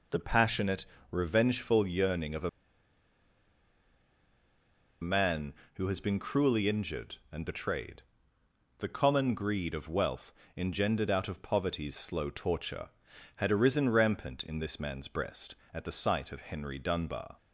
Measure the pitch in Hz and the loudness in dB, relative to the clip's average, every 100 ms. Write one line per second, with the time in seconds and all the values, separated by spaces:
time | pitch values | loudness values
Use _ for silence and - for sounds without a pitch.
0 | _ - - 117 113 - 101 95 - - | _ -6 2 4 4 2 0 -2 -6 -18
1 | - 87 85 107 123 123 - 113 98 87 | -6 -2 4 4 4 2 4 4 4 2
2 | 95 90 76 78 87 _ _ _ _ _ | 2 2 -2 -2 -4 _ _ _ _ _
3 | _ _ _ _ _ _ _ _ _ _ | _ _ _ _ _ _ _ _ _ _
4 | _ _ _ _ _ _ _ _ _ _ | _ _ _ _ _ _ _ _ _ _
5 | 85 98 95 80 73 - - - 95 95 | 0 2 2 0 -4 -10 -20 -4 -2 0
6 | 104 101 - 143 143 113 101 107 95 67 | 0 -2 0 2 4 4 2 0 -2 -6
7 | 55 - _ 78 80 - - 78 - - | -8 -18 _ -8 -6 -6 -4 -4 -6 -16
8 | - _ _ _ _ _ _ _ 98 - | -20 _ _ _ _ _ _ _ -8 2
9 | 143 143 131 107 101 101 85 78 76 87 | 2 4 2 0 0 0 -2 -4 -4 0
10 | 85 64 - _ - - 92 90 101 110 | 0 -2 -12 _ -18 -4 -2 0 2 2
11 | 104 95 95 90 - 104 90 - 73 - | 2 0 -2 -10 -2 0 0 -4 -6 -6
12 | - 85 73 - 92 82 - - - _ | -4 -4 -4 -4 -2 -2 -2 -8 -12 _
13 | _ - - - 98 104 127 143 135 113 | _ -20 -20 -4 2 4 4 4 4 6
14 | 110 101 - 65 - 78 78 - 73 67 | 4 2 -6 -10 -6 -4 -4 -4 -6 -6
15 | - - - - - - - 82 85 - | -8 -6 -6 -8 -14 -16 -12 -8 -4 -2
16 | 110 82 67 71 - 80 71 67 67 85 | 0 0 -2 -12 -10 -8 -6 -4 -2 0
17 | 80 69 - - _ | -2 -6 -10 -18 _